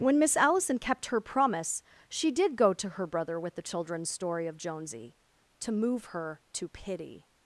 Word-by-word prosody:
When 265 +3 +6
Miss 305 0 +7
Allison 295 -3 +5
kept 260 +2 -1
her 230 -2 0
promise 210 -10 +1 0.3
she 320 -1 +1
did 355 -3 +3
go 215 -5 +7
to 195 +2 -4
her 185 +1 -5
brother 165 -1 -3
with 175 0 -6
the 170 - -9
children's 170 -1 -4
story 170 -2 -3
of 160 -1 -8
Jonesy, 155 -8 -9 0.4
to 235 - -4
move 230 +2 0
her 160 -3 -8
to 180 - -4
pity. 175 -2 -10
180 Hz, 185 wpm, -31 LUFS, 165-250 Hz, 0.4 s, Miss